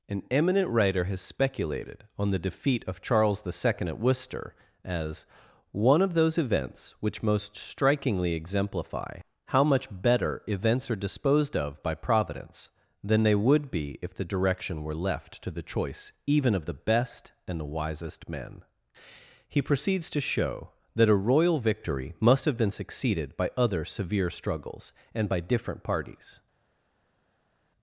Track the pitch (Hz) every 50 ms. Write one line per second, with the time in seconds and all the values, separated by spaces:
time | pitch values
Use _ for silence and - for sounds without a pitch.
0 | _ - 104 98 - - 123 143 160 180 185 196 190 - 113 113 104 98 92 92
1 | 87 95 101 95 - - - - 135 135 - - 92 78 71 62 53 - - -
2 | - _ _ - 104 104 98 90 82 92 - - - 139 127 117 - - 92 -
3 | - - 127 110 110 107 101 - - 92 87 - - 120 104 - 98 85 78 -
4 | 104 127 131 - - - - - - - _ _ _ _ _ _ _ - 90 85
5 | 80 78 78 - - _ - - - - _ _ _ _ - 101 107 123 143 170
6 | 196 190 170 165 160 160 156 170 147 117 107 78 64 64 - - - - - _
7 | - 107 - - - 107 107 104 - - - - - - - - 139 135 151 143
8 | - 127 104 92 90 87 85 80 80 87 98 101 98 98 - 90 80 - - 64
9 | - - - 85 - _ _ _ _ - - 131 143 151 139 127 - - 101 92
10 | 98 117 123 120 95 78 69 - - - 104 92 104 110 117 127 - - 117 98
11 | 98 95 - - - 135 143 151 147 139 - 82 73 73 71 - - 82 80 -
12 | - - 113 110 101 80 71 69 - - - - - - _ _ _ _ _ _
13 | - 101 107 110 110 110 104 101 104 123 147 151 147 127 - 82 73 73 65 -
14 | - - - - 92 85 101 92 95 95 92 - - - 87 76 76 78 78 80
15 | 87 95 78 65 - - - - - 98 78 85 80 - - 113 87 71 - -
16 | - - _ _ _ - 147 151 131 127 104 90 76 85 76 67 _ - 110 117
17 | 127 - - - _ - _ _ _ - 87 80 76 73 73 80 76 80 80 76
18 | 85 78 - - - - 80 69 60 50 50 - - _ _ _ _ _ _ -
19 | - - - - - - - _ _ _ - 143 135 - 147 135 - 202 190 185
20 | 160 - - 151 - - - - 85 69 58 52 - - _ _ _ _ _ 110
21 | 113 107 107 98 95 113 131 151 170 175 170 143 104 110 101 - - 85 73 67
22 | 65 71 87 _ 107 113 135 139 - 156 123 117 113 101 - - 92 - - -
23 | - 127 98 82 76 67 - - 92 85 - - 123 110 101 82 76 - - -
24 | 98 85 104 101 92 85 - - - 107 85 78 67 - - - - - _ _
25 | _ _ _ 113 107 90 95 90 85 90 123 113 - - 80 82 _ - 98 82
26 | 71 64 - _ - - - - _ _ _ _ _ _ _ _ _ _ _ _
27 | _ _ _ _ _ _ _ _ _ _ _ _ _ _ _ _